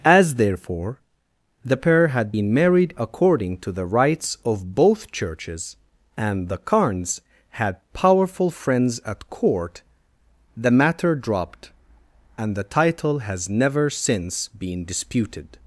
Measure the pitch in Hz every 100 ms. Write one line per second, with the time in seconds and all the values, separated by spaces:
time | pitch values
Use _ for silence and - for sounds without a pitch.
0 | 156 185 175 123 104 92 - 85 92 123
1 | _ _ _ _ _ _ 123 131 170 165
2 | 165 127 107 107 104 123 175 180 175 -
3 | 117 - 185 156 90 90 - 92 90 113
4 | 139 160 - - 120 107 92 101 180 214
5 | - - 92 80 - 82 - - _ _
6 | _ - 107 98 90 95 - 220 165 92
7 | 87 - _ _ _ - 104 95 _ -
8 | 185 190 185 - 180 - - 127 123 120
9 | - 101 - - 214 98 85 - _ _
10 | _ _ _ _ _ - 120 123 147 165
11 | 175 151 117 98 85 - - _ _ -
12 | _ _ _ - 107 101 98 156 165 165
13 | 151 147 104 95 90 104 135 143 147 -
14 | - 107 87 - - - 92 90 85 87
15 | - 123 104 - 73 -